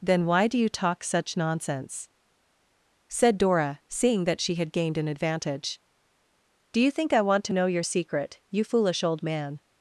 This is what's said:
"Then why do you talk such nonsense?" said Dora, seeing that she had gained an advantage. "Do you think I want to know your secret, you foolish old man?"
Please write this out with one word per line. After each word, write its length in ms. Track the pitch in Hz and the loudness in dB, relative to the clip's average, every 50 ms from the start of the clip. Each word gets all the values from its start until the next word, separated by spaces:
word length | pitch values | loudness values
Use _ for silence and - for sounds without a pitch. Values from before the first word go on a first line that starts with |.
"Then 240 | - 185 185 175 170 | 2 2 2 2 4
why 220 | 165 170 180 208 | 4 4 4 2
do 100 | 233 - | 2 2
you 120 | 247 226 214 | 2 0 0
talk 340 | - - 196 175 175 _ - | 0 0 -2 -2 -2 _ -6
such 340 | - - 170 170 - - | -2 -2 -2 -2 -2 -4
nonsense?" 720 | 180 160 160 160 165 - - 143 135 135 - - - - _ _ _ _ _ _ _ _ _ _ _ _ _ _ _ _ _ _ _ _ | -2 -2 0 -2 -4 -4 -4 -6 -6 -6 -10 -12 -14 -14 _ _ _ _ _ _ _ _ _ _ _ _ _ _ _ _ _ _ _ _
said 300 | _ - - 247 240 214 | _ 0 4 4 4 4
Dora, 440 | 185 196 190 180 165 151 143 143 - _ | 4 2 4 4 2 2 0 -4 -10 _
seeing 360 | _ - - - 247 240 196 175 | _ -4 0 2 2 2 2 0
that 180 | 175 165 - | 0 -2 -2
she 140 | - - 175 | -2 -4 -2
had 160 | 170 170 156 | -2 -4 -2
gained 260 | - 175 165 160 156 | -2 -2 -2 0 -2
an 100 | 156 156 | -2 -2
advantage. 720 | 156 147 147 175 160 160 160 - 151 139 139 - - - - _ _ _ _ _ _ _ _ _ _ _ _ _ _ _ _ _ _ | -4 -4 -2 -2 -2 -2 -2 -4 -4 -6 -4 -6 -10 -10 -10 _ _ _ _ _ _ _ _ _ _ _ _ _ _ _ _ _ _
"Do 80 | - 226 | 0 2
you 100 | 247 277 | 2 2
think 240 | - - 320 302 294 | 2 0 0 2 2
I 80 | 233 | 4
want 220 | 202 196 196 202 - | 4 4 2 2 2
to 80 | - | 0
know 140 | 185 185 185 | 0 2 2
your 180 | 185 180 170 | 2 0 0
secret, 580 | 170 - - 180 165 _ - 147 139 - - _ _ _ | -2 -2 -2 -4 -2 _ -4 -4 -4 -6 -10 _ _ _
you 140 | - 202 214 | -2 -2 -2
foolish 400 | - - 233 214 185 170 - - | 2 2 2 2 2 0 0 -2
old 200 | 170 160 156 165 | -2 -2 -2 -4
man?" 380 | 156 160 151 147 143 143 143 _ _ _ _ | -4 -4 -4 -6 -8 -10 -12 _ _ _ _